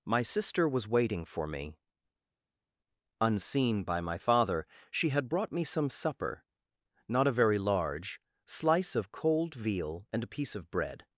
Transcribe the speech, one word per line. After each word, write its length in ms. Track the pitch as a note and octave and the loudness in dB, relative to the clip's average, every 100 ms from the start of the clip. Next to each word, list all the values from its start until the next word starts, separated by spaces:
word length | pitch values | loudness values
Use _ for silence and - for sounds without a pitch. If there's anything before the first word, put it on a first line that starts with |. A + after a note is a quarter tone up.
My 180 | - A#2 | 2 0
sister 440 | A#2+ G#3 G#3+ - E3 | 2 -2 0 0 2
was 200 | C3 G#2+ | 0 2
waiting 380 | A#2+ A#2 F#2 | 2 2 -2
for 200 | E2 - | -4 -4
me. 320 | D#2 D2 D2+ - _ _ _ _ _ _ _ _ _ _ _ _ _ _ | -4 -4 -8 -12 _ _ _ _ _ _ _ _ _ _ _ _ _ _
Unseen 640 | A2+ G#2 - C#3 B2+ G#2 | 0 2 0 0 2 0
by 160 | F2+ F2 | -2 -2
my 180 | E2+ E2+ | -2 -2
father, 480 | - A#2+ G2+ E2 - - - | 4 4 4 0 -4 -18 -8
she 200 | - E3 | -2 0
had 200 | C#3 B2+ | 0 0
brought 220 | E3+ A3 | -2 -2
me 120 | E3 | -2
some 260 | E3 - C#3+ | -2 0 0
supper: 540 | - D#3 D3 D2 - _ _ _ _ _ _ - | 0 -4 -2 -6 -6 _ _ _ _ _ _ -2
not 200 | B2 C3+ | 2 2
a 40 | |
very 260 | A#2+ A2+ G#2 | 4 4 4
large 600 | G2 G2 D#2 D2+ F#2 - _ _ - | 2 2 0 -4 -8 -12 _ _ -10
slice 500 | - D#3 E3+ F#3 A#2+ | -2 2 2 2 -2
of 160 | G2 | -4
cold 420 | - D#3+ D#3+ E3+ | -2 2 2 0
veal 540 | B2 A2 F#2+ D#2 E2+ G#2 | -2 -2 0 -2 -6 -6
and 120 | A2 | -6
a 40 | A2 | -4
piece 280 | - C#3 G2+ | -6 -4 -6
of 140 | E2+ | -4
bread. 360 | F2+ D2 C2+ - | -2 -2 -6 -16